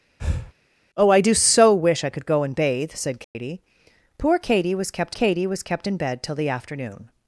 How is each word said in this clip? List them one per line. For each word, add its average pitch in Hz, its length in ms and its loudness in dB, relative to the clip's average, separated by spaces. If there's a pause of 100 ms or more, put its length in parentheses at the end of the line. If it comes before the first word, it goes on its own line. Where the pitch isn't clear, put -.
(960)
'Oh, 202 140 4
I 196 120 6
do 220 120 4
so 220 400 6
wish 165 320 2
I 139 60 -2
could - 160 -12
go 151 160 0
and 135 120 -6
bathe,' 147 380 -2
said 127 260 -6
Katie. 123 440 -12 (560)
Poor 330 200 2
Katie 190 360 0
was 190 160 -6
kept - 260 -6
Katie 185 360 -2
was 190 160 -6
kept 180 260 -6
in 196 80 -2
bed 131 260 -6
till 151 140 -8
the 147 140 -4
afternoon. 123 600 -10 (180)